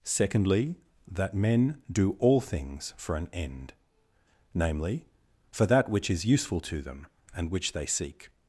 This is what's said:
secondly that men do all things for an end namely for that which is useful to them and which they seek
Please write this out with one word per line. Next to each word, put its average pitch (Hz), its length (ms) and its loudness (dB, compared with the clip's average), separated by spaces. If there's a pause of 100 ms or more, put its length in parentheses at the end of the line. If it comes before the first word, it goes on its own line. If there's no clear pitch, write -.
secondly 101 720 2 (320)
that 95 260 -4
men 117 480 2 (100)
do 98 280 2
all 127 220 6
things 71 560 -8
for - 180 -4
an 80 160 -6
end 65 420 -8 (800)
namely 82 520 -2 (460)
for - 140 2
that 127 240 4
which 101 200 0
is 87 160 0
useful 110 360 2
to 78 200 -8
them 67 260 -14 (280)
and 85 160 -4
which 92 220 -4
they 76 120 -6
seek - 440 -8 (180)